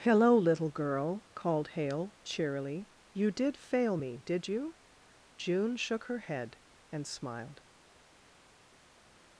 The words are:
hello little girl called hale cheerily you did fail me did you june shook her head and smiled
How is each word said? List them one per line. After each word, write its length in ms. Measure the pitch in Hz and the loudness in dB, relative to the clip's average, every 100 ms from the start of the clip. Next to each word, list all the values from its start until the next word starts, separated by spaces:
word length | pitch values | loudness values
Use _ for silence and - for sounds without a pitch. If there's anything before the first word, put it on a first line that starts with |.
hello 320 | 240 214 233 | 6 6 8
little 360 | 240 170 156 160 | 8 6 4 0
girl 500 | 156 147 139 151 202 - | -2 -2 0 -2 -4 -10
called 320 | - 175 156 151 | -4 0 0 0
hale 480 | 170 143 147 190 - | -4 -2 -2 -6 -10
cheerily 640 | - - 151 139 139 156 208 - - | -10 -4 -2 -2 -6 -8 -10 -20 -12
you 160 | 190 208 | 0 0
did 260 | 190 269 | 2 0
fail 420 | - - 254 240 | -2 -2 0 2
me 260 | 180 131 123 | 0 -2 -8
did 240 | - 180 175 | -4 -4 -2
you 280 | 214 302 - - - - - - | -4 -6 -12 -20 -20 -20 -20 -20
june 400 | - - 185 220 | -8 -2 0 0
shook 300 | 247 - 220 | -2 -4 -6
her 140 | - 240 | -4 -8
head 360 | - 139 117 - - - - | -4 -6 -6 -12 -20 -20 -10
and 160 | 156 | -8
smiled 560 | 143 - 127 117 120 147 - - - - - - - - - - - - - - - - - | -8 -8 -8 -8 -12 -16 -20 -20 -20 -20 -20 -20 -20 -20 -20 -20 -20 -20 -20 -20 -20 -20 -20